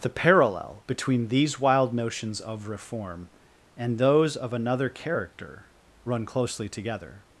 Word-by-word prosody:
The - - -2
parallel - - +4
between 125 -3 -1
these 140 +4 +2
wild 130 -2 +4
notions 115 -2 -4
of 110 0 -10
reform, 100 -4 -10 0.5
and 120 -1 -3
those 145 +3 +5
of 125 - -7
another 125 +2 -1
character, 130 - -7 0.4
run 120 -2 -3
closely 120 -2 -3
together. 105 -3 -9
120 Hz, 130 wpm, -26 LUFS, 110-130 Hz, 0.5 s, those